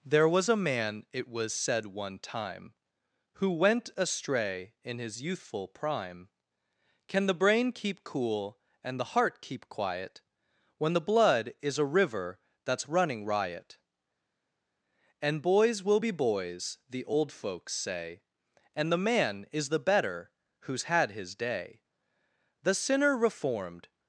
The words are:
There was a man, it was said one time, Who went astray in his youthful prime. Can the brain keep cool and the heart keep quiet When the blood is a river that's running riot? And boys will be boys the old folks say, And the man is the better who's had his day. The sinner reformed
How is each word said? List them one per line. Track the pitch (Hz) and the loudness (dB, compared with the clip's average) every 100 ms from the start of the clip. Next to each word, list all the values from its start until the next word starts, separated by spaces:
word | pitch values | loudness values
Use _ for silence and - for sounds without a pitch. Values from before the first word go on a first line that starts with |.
There | 135 151 160 | 4 4 6
was | 180 185 | 4 4
a | |
man, | 220 170 123 107 107 - | 2 2 0 -2 -4 -8
it | 127 123 | -8 -6
was | 113 110 | -4 -4
said | - - 117 | -4 -2 -2
one | 107 98 101 95 | -2 -8 -8 -8
time, | - 120 101 90 95 _ _ _ _ _ _ | -8 -6 -6 -8 -16 _ _ _ _ _ _
Who | - 190 | -4 -2
went | 165 196 233 - | 4 4 4 -2
astray | - 180 - - 127 104 92 92 _ | -4 -4 -4 -2 0 0 -4 -10 _
in | 120 120 | -10 -8
his | 117 110 | -8 -8
youthful | 151 185 - 104 95 | -8 -8 -8 -8 -8
prime. | - 151 135 92 87 90 _ _ _ _ _ _ _ - | -6 -4 -4 -6 -12 -18 _ _ _ _ _ _ _ -2
Can | 190 196 | 0 2
the | |
brain | 170 196 226 247 | 4 6 6 2
keep | - 208 185 | -2 -4 -4
cool | - 143 120 104 101 - _ _ | -6 -2 0 0 -2 -10 _ _
and | 123 127 | -8 -4
the | 120 | 0
heart | 240 226 - | 2 2 0
keep | - 123 - | -12 -12 -10
quiet | - 98 90 95 - _ _ _ _ _ _ | -4 -4 -4 -8 -14 _ _ _ _ _ _
When | 156 | 0
the | 175 156 | 0 2
blood | 220 208 123 113 - | 6 6 6 0 -4
is | 147 135 | -4 0
a | |
river | 143 170 180 110 90 98 _ _ | 2 4 2 0 -6 -10 _ _
that's | - 127 - | -4 -4 0
running | 170 170 117 | 0 0 -2
riot? | 104 104 92 87 _ - _ _ _ _ _ _ _ _ _ _ _ _ _ _ | -2 0 0 -6 _ -20 _ _ _ _ _ _ _ _ _ _ _ _ _ _
And | 147 151 | -2 0
boys | 175 196 226 214 | 4 6 4 2
will | 185 208 | 2 2
be | 226 | 2
boys | 165 123 101 90 90 - - _ | 2 2 2 -2 -6 -10 -12 _
the | 127 | -10
old | 117 147 151 | 0 0 0
folks | - 107 90 - | -4 -6 -6 -8
say, | - 107 90 85 87 _ _ _ _ _ | -6 -4 -6 -6 -12 _ _ _ _ _
And | - 156 | -6 0
the | 170 | 0
man | 202 233 127 101 101 | 2 2 0 -2 -6
is | 156 139 | -6 -2
the | 156 | 0
better | - 202 113 87 87 _ _ _ | 2 2 2 -6 -12 _ _ _
who's | - 127 | -8 -8
had | - 170 127 | 0 0 0
his | 104 92 | -4 -12
day. | 98 117 101 85 - _ _ _ _ _ _ _ _ | -8 -4 -4 -8 -16 _ _ _ _ _ _ _ _
The | - | -2
sinner | 196 - 269 285 262 | 0 0 2 4 4
reformed | 226 - 139 110 90 87 - _ | 0 0 -2 -2 -6 -12 -18 _